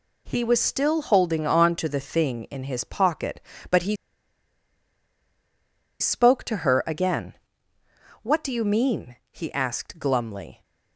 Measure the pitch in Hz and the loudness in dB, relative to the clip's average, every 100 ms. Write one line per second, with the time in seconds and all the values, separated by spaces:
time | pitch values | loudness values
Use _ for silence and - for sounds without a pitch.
0 | _ _ - 240 233 240 - - 294 320 | _ _ -6 -2 2 2 0 0 0 0
1 | - 196 175 165 156 156 170 170 160 143 | 4 4 4 0 2 6 6 4 -2 -2
2 | - 165 147 120 - 135 135 127 - - | -2 0 0 -2 -8 -8 -6 -6 -8 0
3 | 190 160 - - - - - 180 180 208 | 0 2 -6 -8 -16 -20 0 0 0 -6
4 | _ _ _ _ _ _ _ _ _ _ | _ _ _ _ _ _ _ _ _ _
5 | _ _ _ _ _ _ _ _ _ _ | _ _ _ _ _ _ _ _ _ _
6 | - - 240 262 - 202 147 127 - 151 | -6 4 4 4 -2 -2 2 2 0 -2
7 | 185 139 90 - _ _ _ _ _ _ | 0 0 -6 -16 _ _ _ _ _ _
8 | - - 214 311 277 240 208 208 262 160 | -20 -14 -2 -2 -2 -2 0 2 2 0
9 | 120 123 _ - 160 139 127 - - 156 | -6 -18 _ -8 -6 -4 -4 -6 -12 -4
10 | 139 127 117 101 78 - _ _ _ | 0 0 -2 -8 -10 -16 _ _ _